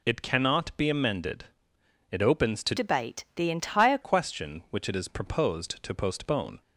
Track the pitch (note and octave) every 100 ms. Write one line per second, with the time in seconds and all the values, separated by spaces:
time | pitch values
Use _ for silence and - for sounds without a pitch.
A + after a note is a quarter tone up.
0 | - A#2 - B2+ C3 D#3 D#3+ - D3+ D3
1 | B2+ F#2+ - - - _ _ _ _ _
2 | _ F#2 G#2+ - A#2 G#2+ - - A3 C#3+
3 | A#2 - - - E3+ E3 - G#3 A#3+ C4+
4 | - F#3 - - D#2 D#2 - G#2 - G2
5 | F#2 - G2+ - C3+ D#2+ F2 - - G2
6 | G2 - - C#3+ C2 G1+ _